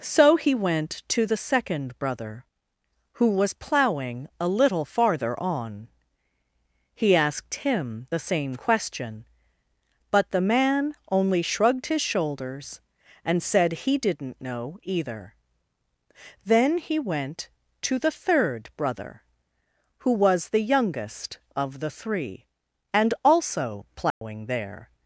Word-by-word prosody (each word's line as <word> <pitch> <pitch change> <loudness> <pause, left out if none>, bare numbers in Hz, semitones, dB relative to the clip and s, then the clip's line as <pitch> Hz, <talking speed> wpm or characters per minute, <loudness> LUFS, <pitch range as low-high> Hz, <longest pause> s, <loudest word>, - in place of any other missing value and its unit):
So 305 0 +7
he 295 -4 +2
went 170 -6 -2
to 230 -1 +2
the 220 0 0
second 180 - -2
brother, 120 -4 -6 0.7
who 240 -1 +3
was 200 -1 +2
ploughing 145 - 0
a 175 - -1
little 195 - +3
farther 150 - 0
on. 115 - -5 1.1
He 200 -4 +5
asked 150 -3 +1
him 130 - -3
the 165 - -2
same 145 -6 -2
question, 125 - -2 0.8
but 200 -1 +3
the 185 - +1
man 270 +8 +2 0.2
only 190 -2 +2
shrugged 240 +8 +2
his 310 -1 0
shoulders 140 -6 -4 0.5
and 170 +1 +1
said 175 -2 +3
he 270 - 0
didn't 170 - -3
know 125 +5 -8
either. 125 - -5 1.1
Then 235 - +5
he 315 -2 -2
went 160 - -5 0.3
to 260 - 0
the 315 +5 +1
third 255 - 0
brother, - - -5 0.8
who 255 - +1
was 195 -7 +3
the 215 - +2
youngest 215 - -1 0.2
of 140 -1 -4
the 155 +1 -4
three, 170 - -6 0.5
and 220 +3 +4
also 135 - +3
ploughing 110 -1 -5
there. 105 - -6
175 Hz, 120 wpm, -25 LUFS, -, 1.1 s, So